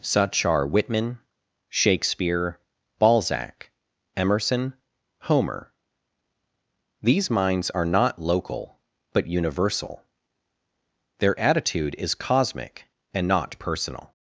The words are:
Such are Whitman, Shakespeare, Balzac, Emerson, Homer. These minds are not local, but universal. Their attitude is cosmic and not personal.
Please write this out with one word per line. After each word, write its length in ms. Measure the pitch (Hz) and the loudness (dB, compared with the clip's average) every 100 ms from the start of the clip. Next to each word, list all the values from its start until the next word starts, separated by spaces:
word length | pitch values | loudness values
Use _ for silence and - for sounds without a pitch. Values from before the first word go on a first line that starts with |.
Such 440 | - 107 101 - | 0 0 2 0
are 200 | 95 78 | 2 2
Whitman, 540 | 71 101 - 110 117 117 _ _ _ _ _ | 2 0 0 -2 -4 -8 _ _ _ _ _
Shakespeare, 880 | - 90 92 - - 87 87 87 87 _ _ _ _ | 0 2 2 0 -2 -2 0 -2 -6 _ _ _ _
Balzac, 720 | 110 117 92 62 58 _ - _ _ _ _ - | 4 4 0 -4 -6 _ -20 _ _ _ _ -2
Emerson, 580 | 95 104 - 123 131 - _ _ _ _ | 0 2 0 -2 -4 -10 _ _ _ _
Homer. 500 | - 147 80 50 - _ _ _ _ _ _ _ _ _ _ _ _ _ | 0 0 0 -6 -14 _ _ _ _ _ _ _ _ _ _ _ _ _
These 260 | 107 165 190 | 2 2 2
minds 400 | 107 95 92 90 | 2 2 0 -2
are 140 | 90 | -2
not 360 | 85 95 123 - | 2 2 2 0
local, 580 | 82 90 - - - _ _ _ _ | 0 0 0 -8 -10 _ _ _ _
but 140 | 107 - | -2 0
universal. 760 | 87 85 78 101 - - - _ _ _ _ _ _ _ _ _ _ _ _ | -2 0 0 -2 -2 -8 -14 _ _ _ _ _ _ _ _ _ _ _ _
Their 180 | 101 - | 0 2
attitude 580 | 117 165 - 85 73 - | 0 0 0 -2 -4 -4
is 160 | 87 | -6
cosmic 720 | - - 131 127 65 58 - - _ _ | -6 0 0 0 -4 -12 -16 -20 _ _
and 140 | 95 90 | -4 0
not 320 | 95 - - | 0 0 -8
personal. 540 | - 80 - 64 - _ | -6 -4 -6 -10 -16 _